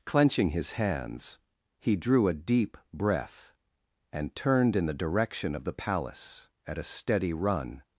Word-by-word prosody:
Clenching 145 - +5
his 85 +2 -3
hands, 80 - -4 0.4
he 110 - +2
drew 120 +3 +4
a 90 - +2
deep 105 +8 +1 0.2
breath, - - -2 0.6
and 75 0 -6
turned 125 -5 +4
in 90 -5 +2
the 75 - -2
direction 80 +1 -1
of 75 - -7
the - - -4
palace - - -5 0.2
at - - -7
a - - -5
steady 95 -4 -1
run. 85 -6 -2
95 Hz, 150 wpm, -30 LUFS, 80-115 Hz, 0.6 s, Clenching